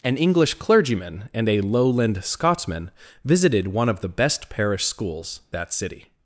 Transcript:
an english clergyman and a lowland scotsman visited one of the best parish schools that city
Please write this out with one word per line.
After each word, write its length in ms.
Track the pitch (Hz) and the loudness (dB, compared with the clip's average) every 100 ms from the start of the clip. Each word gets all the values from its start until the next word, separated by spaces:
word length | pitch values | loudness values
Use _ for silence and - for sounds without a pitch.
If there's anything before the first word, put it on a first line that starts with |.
an 140 | 127 131 | -2 2
english 380 | 170 175 156 | 4 4 2
clergyman 720 | - - 220 139 104 87 92 107 | 0 4 4 4 -2 -4 -12 -8
and 160 | 110 113 | -2 2
a 140 | 104 | 2
lowland 600 | 98 120 131 123 113 95 | 2 2 2 2 0 0
scotsman 680 | - - 160 175 - 82 87 _ - - | -6 -2 0 0 -4 -8 -10 _ -20 -12
visited 440 | 127 175 180 107 95 | 0 2 4 2 0
one 200 | 101 120 | 0 0
of 120 | 107 | -2
the 80 | 92 | -6
best 400 | 87 135 - - | 0 0 0 -6
parish 360 | - 104 98 | -2 -2 0
schools 560 | - - 101 80 82 - _ | -4 -4 -6 -6 -10 -14 _
that 200 | 85 85 | -10 -6
city 400 | - 95 - - _ | -6 -8 -10 -20 _